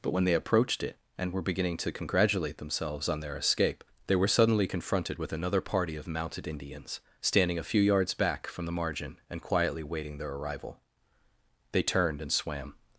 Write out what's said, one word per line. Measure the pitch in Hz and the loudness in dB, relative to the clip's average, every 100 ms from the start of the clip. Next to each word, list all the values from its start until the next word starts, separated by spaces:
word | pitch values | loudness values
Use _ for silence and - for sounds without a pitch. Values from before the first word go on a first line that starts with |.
But | - | 0
when | 90 | 2
they | 90 | 2
approached | 82 - 113 127 - | 2 4 2 2 -2
it | 69 - _ - | -6 -8 _ -6
and | 92 | -4
were | 92 | -2
beginning | 87 87 90 85 | -2 0 -2 -2
to | 85 | -4
congratulate | - 78 92 104 101 78 - | -4 -2 2 2 2 -2 -6
themselves | 76 - 80 73 - | -8 -4 -4 -2 -2
on | 78 | -2
their | 76 71 | -4 -2
escape, | - - 92 - - _ - | -2 2 2 0 -16 _ 2
they | |
were | 95 95 | 4 4
suddenly | - 113 110 | 6 6 4
confronted | 95 90 - 95 - 76 | 2 -2 0 -2 0 -4
with | 80 | -4
another | 80 87 95 | -2 0 0
party | - 95 87 | 2 0 0
of | 78 71 | -4 -4
mounted | 80 85 - - | -4 -4 -6 -6
Indians, | 76 - 73 - - _ _ | -6 -8 -12 -10 -14 _ _
standing | - 101 90 85 | 2 4 4 0
a | |
few | 78 107 | 2 4
yards | 101 98 92 | 6 6 2
back | - 95 71 - | 0 0 0 -8
from | - | -6
the | 85 | -4
margin | 87 82 80 76 - _ | -2 -2 -4 -8 -10 _
and | 82 | -10
quietly | - 90 85 73 | 0 2 2 -2
waiting | 73 80 76 73 | -4 -4 -4 -6
their | 73 | -6
arrival. | 71 73 73 58 - _ _ _ _ _ _ _ _ _ | -4 -4 -6 -8 -12 _ _ _ _ _ _ _ _ _
They | 92 | 0
turned | - 95 85 76 | 2 2 2 0
and | 73 | -4
swam | - - 71 69 - _ | -4 -2 -6 -8 -12 _